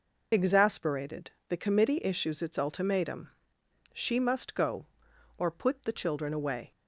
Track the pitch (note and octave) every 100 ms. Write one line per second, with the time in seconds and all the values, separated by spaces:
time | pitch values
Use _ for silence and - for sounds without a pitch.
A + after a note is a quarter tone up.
0 | _ _ _ G#3+ F3+ G3 G#3 - D#3 C#3
1 | C#3 - - _ _ F3 G#3 G3+ A3+ D4
2 | F#3+ F3+ D#3+ D3+ E3 - C#3+ - F#3+ F#3+
3 | D3 B2 - _ _ _ _ _ _ -
4 | - A#3+ B3 B3+ - - C#3+ G2 - _
5 | _ _ - - F3 - B3 C#4+ - -
6 | F3 D3 D3 D3+ C#3+ B2 A2 _